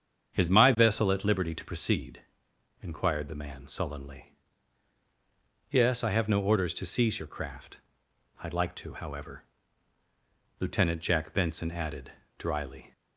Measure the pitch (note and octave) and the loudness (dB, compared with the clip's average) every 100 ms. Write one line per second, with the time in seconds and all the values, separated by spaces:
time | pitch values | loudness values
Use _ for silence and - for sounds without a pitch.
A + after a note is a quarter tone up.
0 | _ _ _ - E2+ G2 C3 A2+ A2+ - | _ _ _ 0 6 8 8 8 4 4
1 | G2 F#2+ G#2 F#2+ E2 E2 - E2 - F#2 | 2 2 2 0 0 -6 -6 -4 0 0
2 | F2 - _ _ _ _ _ _ F2+ D#2+ | -2 -16 _ _ _ _ _ _ -10 -2
3 | F2+ D2+ D2 D2+ D2 C#2+ C2+ - D#2+ C#2+ | -2 0 -4 -8 -8 -10 -10 -4 -4 -4
4 | C#2 C#2 - _ _ _ _ _ _ _ | -10 -14 -20 _ _ _ _ _ _ _
5 | _ _ _ _ _ _ _ C3 A#2+ B2 | _ _ _ _ _ _ _ 2 4 2
6 | A2 G2+ G#2+ G2+ G2 G#2+ F2 - E2+ - | 0 0 2 2 4 2 2 -2 -4 0
7 | A#2 - D#2 - D2 C#2+ - - _ _ | 0 0 -8 -8 -8 -8 -16 -20 _ _
8 | _ _ _ _ E2+ F2 F2 - - - | _ _ _ _ -6 -2 -2 -4 -12 -10
9 | D#2+ C#2+ D2 C#2 _ _ _ _ _ _ | -8 -8 -10 -16 _ _ _ _ _ _
10 | _ _ _ _ _ _ F#2 - F2 E2 | _ _ _ _ _ _ -4 2 0 0
11 | - E2+ - G2 F2 - E2 E2+ D#2 D2 | 0 0 0 0 0 -2 -6 -4 -6 -6
12 | C#2 - _ _ E2+ D2+ C2+ C2+ - _ | -12 -20 _ _ -4 -2 -4 -12 -18 _
13 | _ | _